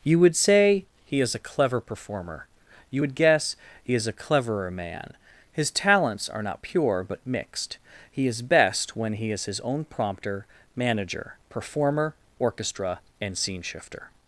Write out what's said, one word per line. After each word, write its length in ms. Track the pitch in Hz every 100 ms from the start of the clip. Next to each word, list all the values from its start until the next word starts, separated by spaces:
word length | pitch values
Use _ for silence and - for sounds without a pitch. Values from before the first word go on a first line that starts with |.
You 160 | 147 165
would 160 | 175
say 500 | 165 - 202 202 196 - _
he 160 | _ 139
is 140 | 123
a 40 | -
clever 400 | - - 135 123
performer 680 | - 107 - 104 87 78 - _ _ - _
you 100 | 135
would 160 | 143
guess 400 | 135 160 156 - - - -
he 100 | -
is 140 | 123 110
a 60 |
cleverer 580 | - - 147 117 104 92
man. 400 | 90 85 85 - - _ - _
His 180 | - 147
talents 560 | - 196 202 143 104 -
are 160 | 107
not 200 | 104 -
pure, 420 | - 185 139 92 92
but 120 | 101
mixed. 520 | 127 120 - - - - _ - -
He 160 | - 131
is 140 | 117
best 560 | 123 165 98 - - -
when 160 | 110
he 180 | 107 110
is 140 | 101
his 160 | - 95
own 240 | - 143
prompter, 600 | 151 - 104 95 104 98 - - _
manager, 580 | - 123 110 92 - - - _
performer, 680 | 117 - 147 143 151 156 - _ _
orchestra, 600 | 120 - 110 - 95 90 _ _
and 160 | 101 92
scene 240 | - 92
shifter." 480 | - 82 - - - _